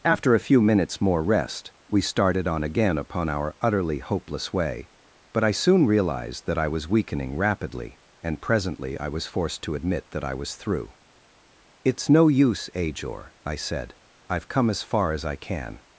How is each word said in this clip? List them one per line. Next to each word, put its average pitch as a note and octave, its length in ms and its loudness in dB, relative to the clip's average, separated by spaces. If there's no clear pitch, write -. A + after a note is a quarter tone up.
After - 300 4
a A2 60 6
few C3 220 6
minutes' G#2 380 4
more F2+ 240 2
rest, E2+ 500 -2
we G#2 140 2
started F#2 460 0
on D#2+ 160 -2
again E2+ 340 0
upon D#2+ 320 -4
our D2 320 -4
utterly F#2 380 0
hopeless D2 520 -6
way; D2+ 380 -4
but A2 120 0
I G#2+ 80 4
soon F3+ 340 4
realized D#2 640 0
that E2+ 100 0
I D#2 100 0
was D2+ 220 -4
weakening D2 480 -2
rapidly, C#2 640 -4
and D#2+ 180 -4
presently F2 560 -2
I D2+ 120 -6
was D2+ 180 -6
forced E2+ 340 -4
to D#2 140 -4
admit D#2 380 -4
that D2 120 -6
I C2+ 100 -6
was C2+ 220 -8
through. D2+ 380 -6
"It's - 260 0
no D#3+ 200 8
use, C3 460 4
Ajor," C#2+ 580 -6
I D2+ 120 -4
said, B1+ 380 -6
"I've F2+ 180 -4
come B2 220 2
as G#2 140 -4
far G2 280 0
as D#2 140 -4
I D2 100 -4
can. B1 460 -8